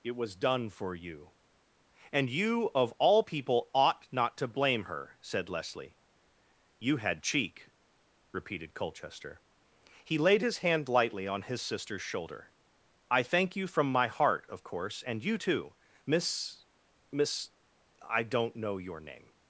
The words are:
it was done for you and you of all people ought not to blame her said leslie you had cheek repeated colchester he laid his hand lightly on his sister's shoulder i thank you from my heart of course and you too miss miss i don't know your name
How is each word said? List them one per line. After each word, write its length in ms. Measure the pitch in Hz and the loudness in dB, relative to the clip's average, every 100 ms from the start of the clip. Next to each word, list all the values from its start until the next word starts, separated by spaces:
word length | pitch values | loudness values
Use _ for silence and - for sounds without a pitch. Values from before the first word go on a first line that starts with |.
it 120 | 120 | -6
was 200 | 123 113 | -4 -6
done 340 | 90 135 127 113 | -2 0 0 -2
for 260 | - 95 | -6 -8
you 360 | 87 87 76 73 _ _ _ _ _ _ _ - | -6 -10 -14 -16 _ _ _ _ _ _ _ -4
and 180 | 147 131 | -2 0
you 420 | 139 214 233 214 | 0 0 0 2
of 180 | 135 120 | 2 2
all 280 | - 156 214 | 4 6 6
people 500 | 214 156 131 120 - | 4 -4 2 2 2
ought 320 | 135 143 - - | 4 4 2 -4
not 240 | 131 117 - | 0 0 0
to 100 | 127 | -4
blame 380 | 123 139 120 | 2 2 2
her 320 | 87 78 69 - | -2 -8 -10 -16
said 300 | - 101 87 | -6 -4 -4
leslie 480 | 85 80 82 67 _ _ _ _ _ _ _ _ _ | -6 -6 -12 -14 _ _ _ _ _ _ _ _ _
you 180 | 120 143 | -2 0
had 240 | 104 82 | 0 -2
cheek 500 | - 151 107 - - _ _ _ _ _ _ | -2 -2 -2 -8 -20 _ _ _ _ _ _
repeated 420 | 90 - 92 78 | -10 -8 -10 -10
colchester 680 | - 87 - 76 - 73 76 _ _ _ _ - - | -6 -6 -6 -14 -12 -14 -16 _ _ _ _ -20 -20
he 120 | - 160 | -4 2
laid 240 | 170 208 | 6 6
his 180 | 240 - | 4 0
hand 280 | 180 160 131 | 2 2 4
lightly 400 | 123 117 101 95 | 4 4 0 -2
on 140 | 101 | -4
his 200 | 98 123 | -4 -6
sister's 400 | - 107 - 98 | -4 -6 -6 -8
shoulder 520 | - 98 80 67 - _ _ _ _ _ _ | -4 -6 -6 -12 -16 _ _ _ _ _ _
i 120 | 127 | 2
thank 340 | 120 175 185 196 | 4 2 2 -2
you 100 | 190 | -2
from 240 | - 143 | 0 2
my 160 | 127 120 | 2 2
heart 380 | - 143 80 - | 4 2 2 -4
of 160 | - | -14
course 400 | - 90 95 - | -8 -6 -6 -6
and 180 | 127 113 | -6 -4
you 160 | 151 | -2
too 400 | 220 - 131 71 _ _ _ - | -2 0 -2 -2 _ _ _ -2
miss 600 | 160 165 - - - _ _ _ _ _ | 0 0 -6 -8 -12 _ _ _ _ _
miss 420 | 143 143 - - _ _ _ _ _ | -2 -2 -2 -10 _ _ _ _ _
i 200 | - 113 | -4 -2
don't 360 | 113 123 117 117 | 0 0 0 -2
know 180 | 107 98 | -4 -4
your 240 | 92 80 | -6 -10
name 340 | 76 64 69 _ | -12 -18 -20 _